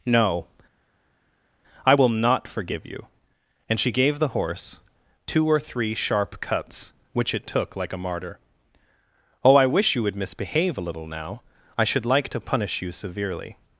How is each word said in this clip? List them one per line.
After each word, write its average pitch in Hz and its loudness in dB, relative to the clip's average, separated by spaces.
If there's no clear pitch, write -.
No, 107 2
I 135 8
will 135 6
not 117 2
forgive 87 -6
you," - -12
and 113 0
she 123 0
gave 139 0
the 147 0
horse 85 -6
two 156 2
or 151 4
three 113 -4
sharp - 0
cuts, - -4
which 120 0
it - -6
took - -2
like 92 -4
a 90 -6
martyr. 90 -6
"Oh, 139 10
I 135 8
wish 160 2
you 117 0
would 101 0
misbehave 120 -2
a 90 -4
little 80 -6
now; 80 -8
I 110 2
should 113 0
like 131 0
to - -6
punish - -2
you 87 -6
severely." 95 -6